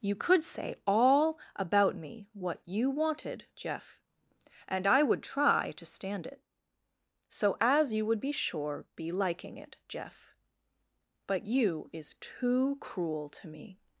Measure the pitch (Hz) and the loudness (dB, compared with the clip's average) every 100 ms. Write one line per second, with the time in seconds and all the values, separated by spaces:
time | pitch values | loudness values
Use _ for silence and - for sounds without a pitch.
0 | 202 208 - 349 - - 165 - - 208 | -2 -2 4 4 4 -2 -4 -4 2 4
1 | 254 277 320 311 - - 180 202 196 170 | 6 6 4 -2 -14 -8 2 4 4 0
2 | 156 - 202 202 180 - - 196 262 277 | -10 -12 -14 -6 -6 -6 -4 0 0 2
3 | 311 302 160 - - - 165 147 - - | 0 -2 -6 -8 -10 -10 -8 -8 -10 -20
4 | _ _ _ _ - - - 190 190 254 | _ _ _ _ -20 -20 -4 0 4 4
5 | 285 175 - 277 277 165 160 - 165 - | 6 2 0 0 2 2 0 -6 -6 -4
6 | 190 202 - - _ _ _ _ _ _ | -4 -4 -6 -12 _ _ _ _ _ _
7 | _ _ _ - 202 - 233 294 285 214 | _ _ _ 0 0 2 2 4 2 0
8 | 214 220 269 285 - 156 147 147 - - | 0 0 -2 -2 -2 -2 -4 -6 -10 -8
9 | 165 180 185 170 - 196 - - _ - | -4 0 -2 -2 -8 -12 -14 -18 _ -10
10 | - - - _ _ _ _ _ _ _ | -10 -14 -20 _ _ _ _ _ _ _
11 | _ _ - 196 - 254 220 160 - 165 | _ _ -4 -4 0 2 2 0 -6 -8
12 | 156 - - - 247 254 269 277 - - | -8 -10 -16 -4 0 2 2 -2 -6 -2
13 | 165 156 147 - 165 156 151 185 _ _ | -2 -2 -6 -10 -12 -12 -14 -16 _ _